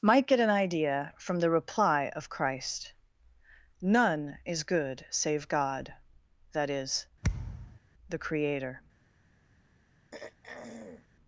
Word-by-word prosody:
might 235 +5 +8
get 265 -2 +5
an 230 -2 +5
idea 160 -8 +1
from 180 -2 -3
the 170 -1 +4
reply 165 -3 +3
of 155 - -8
Christ: 135 0 -3 0.9
"None 185 -9 +3
is 170 -3 -2
good 145 -7 -2
save 150 -1 0
God," 135 -3 -1 0.6
that 150 -2 0
is, 135 -1 -1 1.0
the 165 - -5
Creator. 145 -4 -3
155 Hz, 95 wpm, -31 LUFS, 140-185 Hz, 1.0 s, might